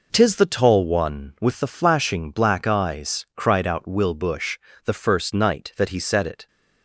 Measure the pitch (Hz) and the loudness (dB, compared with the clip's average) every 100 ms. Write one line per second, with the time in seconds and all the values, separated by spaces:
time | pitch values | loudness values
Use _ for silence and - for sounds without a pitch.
0 | _ - 233 - 190 - 123 104 85 85 | _ 4 4 4 0 4 6 6 4 0
1 | 78 73 71 _ 120 - 139 - 175 156 | 0 -4 -14 _ -2 -2 -8 0 2 2
2 | - 92 78 107 110 92 113 104 90 73 | 0 -4 -6 0 0 0 0 -2 -2 -6
3 | 73 - - - 120 98 90 82 - 95 | -10 -10 -12 -4 0 2 0 -4 -4 -2
4 | 95 78 87 73 - - _ - - 104 | -2 -2 -4 -4 -8 -10 _ -8 -6 -4
5 | - 92 - 101 107 76 - - 98 92 | 0 0 0 0 0 -2 -10 -4 -4 -4
6 | - 104 85 - - _ _ _ | -2 -2 -2 -10 -20 _ _ _